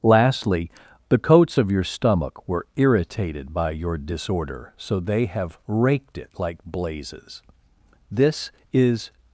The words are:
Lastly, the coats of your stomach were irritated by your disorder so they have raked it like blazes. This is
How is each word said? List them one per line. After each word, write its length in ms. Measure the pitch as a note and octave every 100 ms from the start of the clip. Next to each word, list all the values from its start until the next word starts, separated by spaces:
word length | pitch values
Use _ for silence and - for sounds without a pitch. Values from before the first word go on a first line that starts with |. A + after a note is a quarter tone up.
Lastly, 680 | A2+ A2 B2+ - - F2 E2+ - - _ _
the 100 | B2
coats 400 | - E3 E3 -
of 140 | G2+
your 120 | G2
stomach 640 | F2+ - A#2 F#2+ C#2 - -
were 200 | - - -
irritated 760 | C3+ A2 E2+ - F2+ D2 C2+
by 200 | D#2+ D#2+
your 260 | D#2 E2+ E2
disorder 760 | D2 E2 - F#2 D2 C2 - _
so 220 | - G2
they 260 | F2 G#2+ A#2+
have 320 | G2+ F2 - -
raked 520 | G#2+ B2+ C#3+ _ -
it 120 | - -
like 220 | F2 E2+
blazes. 760 | F2 F2+ F2 D2+ C2+ - - - _ _ _ _ _ _ _
This 420 | G2+ C#3+ - - _ _
is 400 | C3 B2 A#2 - _ _